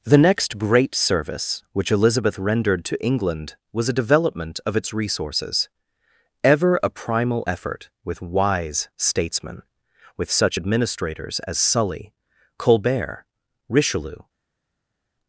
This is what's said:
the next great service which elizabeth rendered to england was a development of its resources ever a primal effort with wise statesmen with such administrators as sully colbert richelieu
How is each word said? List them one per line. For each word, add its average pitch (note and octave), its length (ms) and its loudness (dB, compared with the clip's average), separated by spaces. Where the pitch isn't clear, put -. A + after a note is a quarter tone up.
the C3+ 140 6
next E3 400 4
great A2 380 2
service - 680 -2
which G2 180 -2
elizabeth A2 480 2
rendered G2+ 460 0
to - 200 -6
england F#2 500 -2
was A2+ 160 -2
a B2+ 140 0
development A#2 640 0
of G#2 100 -2
its - 180 -4
resources - 760 -4
ever D3+ 380 4
a G2+ 80 0
primal A#2+ 560 -2
effort - 440 -6
with F2 160 -6
wise F2+ 720 0
statesmen - 680 -4
with F2 140 -4
such - 260 2
administrators F#2 920 -2
as E2 100 -6
sully - 560 -2
colbert A2+ 680 2
richelieu F2+ 540 0